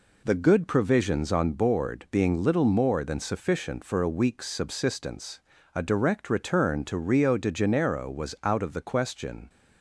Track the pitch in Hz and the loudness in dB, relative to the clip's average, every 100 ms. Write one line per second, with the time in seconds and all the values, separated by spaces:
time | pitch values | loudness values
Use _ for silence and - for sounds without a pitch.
0 | _ _ - 92 117 202 170 143 98 131 | _ _ -2 2 6 4 4 0 4 2
1 | 95 76 78 87 82 71 117 101 67 60 | 4 0 2 2 2 2 0 2 -2 -8
2 | - 101 92 85 107 170 127 98 131 92 | -2 2 2 2 2 2 2 4 2 0
3 | 71 76 - - - - - 62 - 95 | -2 -6 -6 -6 -2 -2 -4 -10 -4 0
4 | 87 82 123 - - - 73 - 135 - | 0 0 -2 -2 -10 -6 -6 -2 -4 -4
5 | 67 55 - - _ _ _ - 85 101 | -10 -12 -14 -18 _ _ _ -8 -2 0
6 | 139 214 - 107 - 180 110 73 71 92 | 0 -2 -2 -4 0 0 2 0 -2 -4
7 | 82 131 143 120 104 82 104 123 160 76 | 2 2 2 2 -2 0 2 2 0 -4
8 | 65 69 76 - 101 107 90 82 - 123 | -6 -8 -8 -6 -2 -2 -2 -6 -4 -4
9 | 123 - 67 58 60 _ _ _ | -4 -6 -10 -10 -16 _ _ _